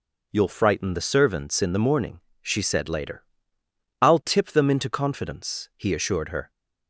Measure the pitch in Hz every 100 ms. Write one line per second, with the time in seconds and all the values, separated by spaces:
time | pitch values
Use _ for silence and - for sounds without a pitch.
0 | _ _ _ 104 95 - 110 101 95 85
1 | - 139 143 85 71 - 92 95 120 147
2 | 80 85 _ _ - 110 92 82 73 80
3 | 71 - _ _ _ _ _ _ _ _
4 | 131 165 - 202 190 151 139 139 - -
5 | 143 135 80 67 - - - _ 104 78
6 | - 90 76 73 - _ _ _